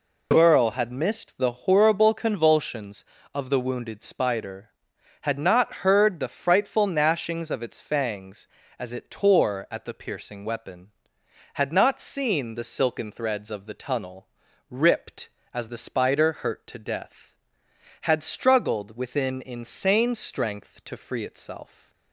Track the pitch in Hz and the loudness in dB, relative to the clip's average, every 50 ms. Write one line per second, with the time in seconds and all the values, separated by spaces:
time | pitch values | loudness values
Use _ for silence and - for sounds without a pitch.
0 | _ _ _ _ _ _ 123 156 165 170 156 135 120 113 107 127 120 117 123 131 | _ _ _ _ _ _ 4 6 6 6 6 6 4 0 -2 -4 -6 -4 -4 -2
1 | 151 196 226 - - - _ - 131 123 120 - - - 185 202 214 220 208 190 | -2 -2 -2 -4 -8 -10 _ -2 -2 -2 -2 -2 0 2 4 6 6 4 4 4
2 | 220 214 214 - - 226 214 175 156 156 156 156 - - - 113 104 98 104 - | 4 4 4 2 -2 -2 0 4 4 4 4 4 2 -4 -8 -10 -10 -12 -14 -16
3 | - _ _ _ _ _ _ 143 135 127 135 131 123 127 127 127 117 113 110 104 | -18 _ _ _ _ _ _ -8 -2 0 0 0 0 0 -4 -4 -4 -8 -10 -8
4 | - - - - 127 127 120 113 98 98 95 95 101 _ _ _ _ _ _ _ | -8 -10 -4 -2 -2 0 0 -2 -4 -8 -12 -12 -14 _ _ _ _ _ _ _
5 | _ _ _ _ - 147 139 135 151 175 208 247 226 - - - - 190 196 202 | _ _ _ _ -4 -4 -4 0 2 2 4 2 2 0 -6 -2 2 4 4 6
6 | 208 208 185 151 135 120 - - - 175 175 208 202 - - 220 208 202 170 151 | 4 2 2 -2 -6 -6 -6 -4 2 2 2 2 2 0 0 0 0 2 2 2
7 | 151 156 165 - - - 170 170 165 143 143 113 117 110 - - - - 151 143 | 2 2 0 0 -4 -6 -6 -6 -4 -4 -4 -6 -6 -10 -10 -12 -6 -4 -2 -2
8 | 135 120 107 98 95 95 95 - - _ _ _ _ _ _ _ 127 117 120 117 | 0 -2 -4 -6 -10 -16 -18 -18 -20 _ _ _ _ _ _ _ -8 -8 -8 -10
9 | _ _ - - - 202 196 170 127 107 101 98 98 _ 117 113 _ - 113 _ | _ _ -8 0 4 6 6 6 6 4 0 -4 -6 _ -10 -8 _ -10 -12 _
10 | - - 104 92 - - 110 101 101 107 113 110 _ 98 90 87 92 107 _ _ | -8 -8 -8 -8 -10 -12 -12 -8 -6 -6 -6 -6 _ -12 -14 -14 -18 _ _ _
11 | _ _ _ _ _ _ _ _ - _ _ - 143 139 156 185 220 262 - - | _ _ _ _ _ _ _ _ -20 _ _ -2 -2 2 4 4 4 4 2 0
12 | - - - 277 277 247 190 147 123 113 113 117 117 - - - 135 127 - - | -2 -2 -2 -2 0 0 0 0 -2 -4 -6 -4 -4 -4 0 2 0 0 0 -4
13 | 113 107 - - 117 110 107 104 104 - 110 101 98 110 104 - - - 131 117 | -8 -8 -8 -6 -4 -4 -4 -4 -6 -8 -10 -8 -8 -12 -12 -12 -6 -4 -4 -4
14 | 98 90 92 95 _ _ _ _ _ _ _ _ _ _ 127 131 147 170 - - | -4 -8 -14 -16 _ _ _ _ _ _ _ _ _ _ -4 2 4 4 4 2
15 | _ - _ - - _ _ _ _ _ - 123 117 107 117 117 - - _ 135 | _ -16 _ -14 -16 _ _ _ _ _ -8 -8 -6 -6 -6 -6 -8 -4 _ 0
16 | 127 131 143 139 156 160 151 - - 120 110 _ _ - - 113 104 113 110 95 | 2 2 2 2 2 0 0 -2 -4 -4 -4 _ _ -14 -14 -12 -8 -6 -6 -6
17 | 95 _ - - - _ _ _ _ _ _ _ _ _ _ _ _ - - _ | -8 _ -20 -20 -20 _ _ _ _ _ _ _ _ _ _ _ _ -20 -20 _
18 | - - 160 156 - - - - - 254 262 262 170 139 117 104 101 104 110 117 | 0 0 0 2 2 -4 -4 2 4 4 4 4 4 0 -2 -2 -4 -8 -6 -6
19 | 123 - - 147 135 131 131 131 127 - 123 120 120 - - - - 190 202 220 | -6 -2 -2 -2 -2 0 -4 -6 -8 -8 -10 -4 0 2 2 4 4 4 4 2
20 | 233 240 240 - - - - - 123 107 104 104 - - _ - _ - 123 110 | 2 0 -2 -2 -4 -4 -2 -2 -2 -2 -2 -6 -12 -16 _ -20 _ -12 -12 -12
21 | - - 131 120 107 92 _ - - - 95 - - _ _ _ _ _ _ _ | -8 -6 -6 -4 -4 -6 _ -12 -10 -10 -10 -12 -12 _ _ _ _ _ _ _
22 | _ _ | _ _